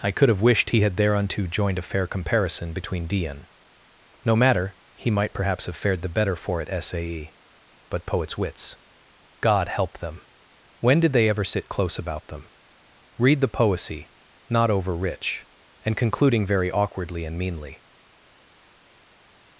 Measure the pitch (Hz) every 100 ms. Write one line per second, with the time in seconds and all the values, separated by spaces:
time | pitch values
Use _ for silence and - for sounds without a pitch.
0 | 104 - 131 98 117 117 - 117 104 92
1 | 104 104 101 - 90 - 101 90 - 98
2 | 92 95 85 117 92 - 85 82 - 90
3 | 85 98 80 69 - _ _ _ _ _
4 | _ _ 117 113 127 101 95 - _ -
5 | 120 101 104 - 98 92 - - 104 92
6 | 87 98 104 87 - 87 78 90 - 85
7 | 85 82 73 - _ _ _ _ _ 90
8 | - 92 80 - 87 - - - _ _
9 | _ _ _ _ 113 101 90 - 92 -
10 | 82 82 - _ _ _ _ _ 120 156
11 | 160 123 110 104 98 98 - - 90 -
12 | 82 76 - 76 76 _ _ _ _ _
13 | _ - 127 143 127 - 113 90 - 76
14 | - _ _ _ - 117 117 98 92 85
15 | 92 69 - - - _ _ _ - 110
16 | 120 - 143 117 95 98 90 90 101 -
17 | 85 85 80 82 92 82 73 71 _ -
18 | _ _ _ _ _ _ _ _ _ _
19 | _ _ _ _ _